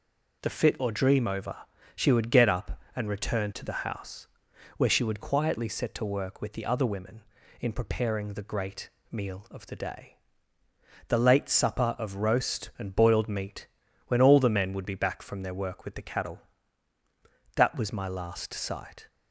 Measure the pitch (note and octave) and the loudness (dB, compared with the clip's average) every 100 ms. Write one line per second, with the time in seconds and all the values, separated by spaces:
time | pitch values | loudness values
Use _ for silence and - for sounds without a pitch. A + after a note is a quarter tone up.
0 | _ _ _ _ - - E3 - B2+ G#2+ | _ _ _ _ -8 2 2 2 -4 2
1 | C3 C#3 A2+ G2 F#2+ - - _ - - | 4 4 2 -4 -6 -12 -16 _ -20 -2
2 | D3 A#2+ A2+ B2 A2 F#2 - - - - | 2 4 6 6 6 2 -4 -10 -10 -8
3 | G#2+ G2+ - A2+ G#2 - - G2 - - | -4 -4 -2 -2 -2 -6 -8 -6 -6 -8
4 | - - - _ _ _ - - A#2+ - | -12 -18 -20 _ _ _ -20 0 2 2
5 | A2+ G#2 - C#3+ D#3 - A#2 - A#2+ - | 0 -4 -2 0 0 -2 -4 -4 -6 -4
6 | G#2+ G2+ F#2+ - G#2 - G#2 B2+ B2 G2 | -4 -4 -6 -8 -8 -6 -4 0 0 -2
7 | F#2 A2 - _ - - C3 G#2+ A#2 - | -8 -18 -20 _ -20 -8 -4 -4 -4 -2
8 | A#2+ G#2+ G#2 G#2 G2+ G#2 F#2+ - - _ | -2 -2 -4 -8 -6 -6 -6 -10 -16 _
9 | _ A2+ G2 F#2 - A2 - G2 F#2+ - | _ -6 -6 -8 -12 -18 -12 -8 -8 -8
10 | C3+ _ _ _ _ _ _ _ _ - | -16 _ _ _ _ _ _ _ _ -20
11 | - A#2 B2 C3+ - - A#2 - A#2+ - | -2 2 6 4 4 0 0 2 -2 -2
12 | G#2+ G2 G#2+ B2 - - - - G2+ F#2+ | -6 -2 2 2 0 -8 -10 -10 -6 4
13 | A2+ A2 A2 G2+ G2 - - _ _ _ | 6 6 2 -4 -6 -12 -20 _ _ _
14 | _ A#2+ C3 C#3+ B2+ G#2+ F#2+ F#2+ F#2 F#2 | _ 6 8 8 6 2 0 -2 -6 -2
15 | F#2+ - - G2 F#2 F#2 F#2+ F#2 - - | -2 -4 -10 -8 -6 -4 -6 -6 -12 -12
16 | - G#2+ E2+ E2+ _ _ _ _ _ _ | -6 -6 -6 -10 _ _ _ _ _ _
17 | _ _ _ _ _ - B2 D3+ G#2 G#2+ | _ _ _ _ _ 4 4 4 -4 -4
18 | F#2+ F#2 F2 - - - - D2+ - - | -4 -6 -6 -8 -10 -8 -8 -8 -10 -20
19 | - _ _ | -20 _ _